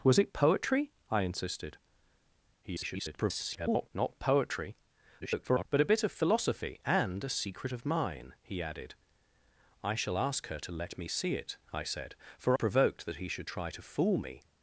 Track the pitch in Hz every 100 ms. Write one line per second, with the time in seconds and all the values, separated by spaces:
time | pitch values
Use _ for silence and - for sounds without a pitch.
0 | 131 127 - - 147 190 - 262 294 _
1 | _ 110 92 90 90 - 78 - _ _
2 | _ _ _ _ _ _ - 85 - -
3 | - - 104 - - - - 226 - 92
4 | 117 - - 139 - - 82 - _ _
5 | _ - - - - 127 - 143 147 220
6 | 208 - 160 220 - 113 73 - - 180
7 | 107 90 131 - 101 90 127 120 139 165
8 | 113 67 64 - - 92 80 - 65 -
9 | _ _ _ _ _ _ _ _ 98 110
10 | - 92 135 139 - 78 - 85 85 -
11 | 82 - 185 98 - - _ 78 76 -
12 | 64 - - - - 127 110 117 127 -
13 | - 80 90 - 90 - 85 - - -
14 | 190 170 69 67 _ _